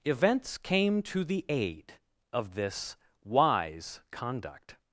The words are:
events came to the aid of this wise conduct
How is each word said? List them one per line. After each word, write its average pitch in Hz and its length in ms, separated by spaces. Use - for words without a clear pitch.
events 185 540
came 202 460
to 190 200
the 175 260
aid 98 460
of 101 220
this 101 400
wise 101 720
conduct 117 640